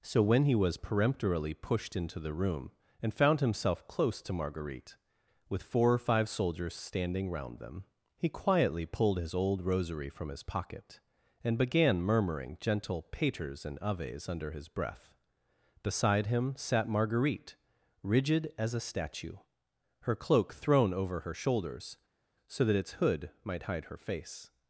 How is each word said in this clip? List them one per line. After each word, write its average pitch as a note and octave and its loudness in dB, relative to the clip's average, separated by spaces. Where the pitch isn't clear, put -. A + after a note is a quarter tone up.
So - 4
when A#2+ 6
he C#3 6
was F#2+ 4
peremptorily G2+ 0
pushed - -4
into E2+ -4
the D#2 -4
room E2 -2
and A2+ -2
found D3 4
himself A2 0
close - 0
to G2+ -6
Marguerite, D2 -6
with G2 -4
four A#2+ 4
or A#2+ 2
five A2+ 2
soldiers F2 -2
standing F#2 -2
round C2+ -6
them, C#2+ -12
he E3 -2
quietly G#2 0
pulled G2+ 0
his E2 -4
old F#2+ 0
rosary E2+ -2
from D2+ -8
his C#2 -10
pocket - -8
and A#2 0
began B2+ 4
murmuring E2+ 0
gentle G2+ -2
"Paters" D#2 -6
and D2 -6
"Aves" E2 -6
under D#2+ -4
his D2+ -10
breath. - -8
Beside G#2 2
him B2 0
sat A2 0
Marguerite, A2 0
rigid C#3 2
as A2+ -2
a A#2 0
statue: E2 -6
her A2+ -2
cloak - 4
thrown B2+ 4
over F2+ -4
her E2 -6
shoulders, F2 -4
so - -2
that G#2+ 4
its - -2
hood F2+ 0
might F2+ -6
hide E2+ -6
her - -12
face. - -10